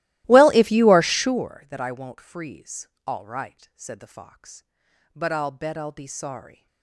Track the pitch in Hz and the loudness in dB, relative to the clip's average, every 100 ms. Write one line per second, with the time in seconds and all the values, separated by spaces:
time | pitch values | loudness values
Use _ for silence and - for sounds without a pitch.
0 | _ _ - 254 294 233 220 220 226 180 | _ _ 6 8 8 4 2 2 6 6
1 | 165 - 262 247 117 - _ 135 127 123 | 4 -4 -4 -6 -8 -16 _ -12 -12 -12
2 | 131 - _ 175 160 87 - - - _ | -16 -20 _ -16 -16 -18 -18 -18 -18 _
3 | - 113 104 123 110 _ _ _ - 104 | -12 -12 -12 -12 -12 _ _ _ -18 -18
4 | 110 - - _ - - _ _ _ _ | -18 -20 -20 _ -20 -20 _ _ _ _
5 | _ 147 165 156 143 135 156 156 151 151 | _ -10 -8 -6 -8 -8 -12 -10 -12 -14
6 | 135 - 147 123 - _ _ _ | -18 -14 -12 -14 -18 _ _ _